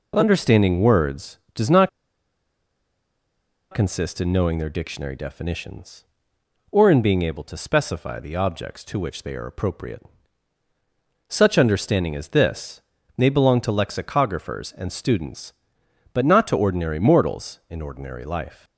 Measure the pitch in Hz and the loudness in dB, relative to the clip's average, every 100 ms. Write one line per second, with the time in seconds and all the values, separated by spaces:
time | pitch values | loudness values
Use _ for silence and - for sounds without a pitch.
0 | _ - 220 190 - 107 98 87 113 101 | _ 0 2 2 4 4 4 4 4 4
1 | 73 71 - - _ - 110 180 190 _ | 0 -6 -14 -20 _ -6 2 4 4 _
2 | _ _ _ _ _ _ _ _ _ _ | _ _ _ _ _ _ _ _ _ _
3 | _ _ _ _ _ _ _ - 101 - | _ _ _ _ _ _ _ -4 -4 -4
4 | 82 - 87 92 87 82 78 85 78 - | -6 -4 -2 0 0 -2 -4 -6 -8 -10
5 | 71 65 71 - 80 82 - - - - | -10 -8 -12 -8 -8 -8 -10 -16 -20 -20
6 | _ _ _ _ _ _ _ 202 214 139 | _ _ _ _ _ _ _ 4 6 6
7 | 104 92 82 73 71 76 - 151 - 98 | 4 2 0 -4 -12 -14 -2 -2 -2 -8
8 | - 58 69 82 95 82 - - - 107 | -8 -12 -8 -4 -4 -4 -14 -14 -8 -6
9 | 80 - 71 65 60 - 101 - 62 53 | -6 -8 -10 -10 -10 -4 -6 -4 -12 -12
10 | - _ _ _ _ _ _ _ _ _ | -18 _ _ _ _ _ _ _ _ _
11 | _ _ _ - - - 123 98 - 98 | _ _ _ 2 4 6 4 2 0 0
12 | 85 73 76 147 92 - - - _ _ | 0 -4 -2 2 2 -2 -16 -20 _ _
13 | _ - 127 143 131 123 113 104 101 - | _ 0 2 4 4 2 0 -2 -2 -4
14 | - 147 127 87 - 53 - - 90 - | -4 -2 -2 -4 -6 -10 -10 -10 -10 -6
15 | - 104 71 50 - _ _ _ _ _ | -2 -2 -2 -12 -20 _ _ _ _ _
16 | _ 127 135 196 - - 101 90 82 78 | _ -2 4 2 2 0 0 0 -4 2
17 | 110 165 78 50 - - _ 82 73 65 | 4 4 4 -4 -12 -20 _ -10 -10 -10
18 | 67 62 65 85 64 - _ | -12 -12 -8 -6 -8 -14 _